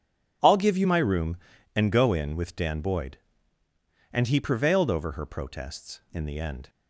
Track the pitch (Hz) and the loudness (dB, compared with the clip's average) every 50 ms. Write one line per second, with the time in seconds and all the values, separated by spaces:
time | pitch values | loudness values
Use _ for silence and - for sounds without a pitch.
0 | _ _ _ _ _ _ _ _ - 160 196 202 196 214 185 185 196 185 175 170 | _ _ _ _ _ _ _ _ 6 6 6 6 4 2 2 4 2 2 2 2
1 | 151 101 95 87 80 80 85 - - - - - _ _ _ 104 104 104 101 117 | 2 2 2 0 0 -2 -4 -8 -12 -20 -20 -20 _ _ _ 2 2 4 4 4
2 | 131 123 92 80 73 71 78 85 87 - - - 87 78 78 78 76 95 95 85 | 4 4 2 0 -2 -4 -4 -6 -6 -8 -4 -4 -4 -4 -4 -4 -2 -2 -2 -2
3 | 67 65 - _ _ _ _ _ _ _ _ _ _ _ _ _ _ _ _ _ | -4 -8 -14 _ _ _ _ _ _ _ _ _ _ _ _ _ _ _ _ _
4 | _ _ - 123 123 110 139 139 - - 131 110 135 151 180 196 175 123 90 80 | _ _ -2 -2 0 2 0 -2 0 -2 -2 0 0 2 2 2 2 0 -2 -2
5 | 76 82 67 76 76 - - - 69 65 - 71 67 71 - - - - - - | -4 -6 -8 -8 -10 -10 -8 -10 -10 -10 -10 -12 -12 -12 -12 -16 -16 -18 -20 -20
6 | _ _ - 85 78 73 73 76 80 78 69 64 65 - _ _ _ | _ _ -8 -8 -6 -6 -6 -6 -8 -8 -8 -10 -14 -18 _ _ _